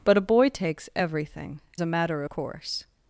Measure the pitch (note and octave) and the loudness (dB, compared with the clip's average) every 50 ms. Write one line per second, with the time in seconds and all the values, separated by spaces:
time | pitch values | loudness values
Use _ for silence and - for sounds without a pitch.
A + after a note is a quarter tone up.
0 | - G#3 G3+ G#3 F#3+ - A3+ A#3 C4 C#4 - - F#3+ E3 D3+ - - - _ - | 6 6 6 6 6 4 4 6 4 4 2 -2 -4 -4 -4 -6 -12 -8 _ -4
1 | F#3 E3 D#3+ D3+ D3+ - - D3+ D#3 - - D3 _ _ _ - E3+ E3 E3 E3+ | -4 -2 -2 -6 -6 -6 -12 -14 -14 -14 -14 -16 _ _ _ -4 -4 -2 0 0
2 | E3+ E3 D#3+ D3 C#3+ D3 - - C#3+ - - - - - - - - _ _ _ | 0 -2 -2 -6 -6 -6 -6 -8 -8 -8 -10 -12 -10 -10 -10 -10 -10 _ _ _
3 | _ | _